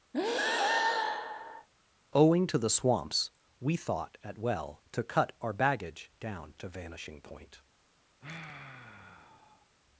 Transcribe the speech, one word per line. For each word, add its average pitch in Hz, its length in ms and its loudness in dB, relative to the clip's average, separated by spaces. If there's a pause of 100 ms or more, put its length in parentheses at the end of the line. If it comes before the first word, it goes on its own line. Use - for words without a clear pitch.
(2250)
Owing 165 300 8
to 147 140 0
the 110 100 2
swamps, - 600 2 (280)
we 147 160 2
thought 82 460 -4
at 104 160 -10
well 90 460 -2 (100)
to 123 100 0
cut - 380 2
our 110 140 -2
baggage 101 680 0
down 85 380 -6
to 98 100 -8
vanishing 82 540 -10
point. - 400 -16 (2500)